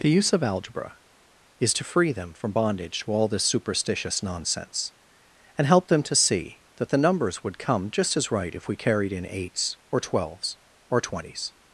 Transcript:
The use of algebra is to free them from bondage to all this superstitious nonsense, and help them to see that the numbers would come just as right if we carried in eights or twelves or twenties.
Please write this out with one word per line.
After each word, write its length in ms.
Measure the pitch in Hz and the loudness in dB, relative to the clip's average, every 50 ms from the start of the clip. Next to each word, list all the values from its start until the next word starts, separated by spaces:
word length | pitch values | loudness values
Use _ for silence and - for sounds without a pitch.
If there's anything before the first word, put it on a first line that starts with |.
The 80 | - 151 | 4 6
use 240 | 156 190 202 - - | 4 6 4 4 2
of 80 | 180 | 2
algebra 560 | 151 110 95 92 - - - - - - - - _ _ _ _ _ _ _ _ _ _ _ _ | 2 0 0 -2 -4 -6 -10 -10 -10 -10 -14 -20 _ _ _ _ _ _ _ _ _ _ _ _
is 160 | 127 110 - | 0 0 0
to 80 | - 131 | -2 -6
free 280 | - - 175 175 165 | 0 2 2 2 2
them 220 | 123 95 87 87 82 | 0 -4 -6 -8 -8
from 200 | - - 107 | -6 -6 0
bondage 480 | 95 113 113 107 104 90 87 82 - - | 2 2 2 2 0 -2 -4 -8 -8 -8
to 120 | - - | -4 0
all 160 | 104 110 110 | 2 2 2
this 160 | 104 104 95 - | 2 2 0 0
superstitious 800 | - - 117 - - 92 - - - 101 - - 95 - - - | 0 0 0 0 0 -2 -2 -2 -2 -2 -2 -2 -4 -4 -4 -4
nonsense, 720 | 95 90 85 78 - - - - - - - - - _ _ _ _ _ _ _ _ _ _ _ - _ | -4 -6 -6 -4 -4 -4 -4 -6 -8 -8 -8 -8 -8 _ _ _ _ _ _ _ _ _ _ _ -10 _
and 100 | - 147 | 0 4
help 220 | 131 180 180 - - | 6 6 6 6 4
them 120 | 170 151 147 | 2 2 2
to 120 | - 151 | 2 2
see 460 | - - - 117 90 - - - - _ _ _ | 2 2 2 2 0 -2 -8 -16 -20 _ _ _
that 120 | - 120 | -8 -2
the 80 | - - | 0 2
numbers 480 | 139 147 170 190 175 131 95 90 - - | 4 4 4 2 2 -2 -2 -4 -4 -8
would 140 | 104 92 | -8 -8
come 320 | - - - 127 98 92 104 | -4 0 0 0 0 0 -2
just 260 | - - 185 - - | -2 -2 0 0 0
as 160 | 156 131 - | -2 0 0
right 240 | 120 101 92 85 85 | -2 -2 -2 -4 -6
if 100 | 85 - | -8 -6
we 120 | - 104 | -6 -6
carried 340 | - - 127 110 104 101 95 | -2 0 2 2 2 0 -2
in 140 | 98 90 92 | -4 -6 -6
eights 500 | 90 92 95 92 90 _ - - - - _ _ _ | -6 -6 -6 -8 -6 _ -6 -6 -6 -6 _ _ _
or 80 | - 123 | -4 -4
twelves 560 | - - - 104 85 78 85 98 - - - _ _ _ _ _ _ | -2 0 -2 -2 -2 -2 -8 -10 -10 -10 -10 _ _ _ _ _ _
or 140 | _ 123 120 | _ 0 0
twenties. 500 | - - - 85 80 71 - - - - _ _ _ _ | 0 -2 -8 -10 -10 -10 -12 -10 -12 -12 _ _ _ _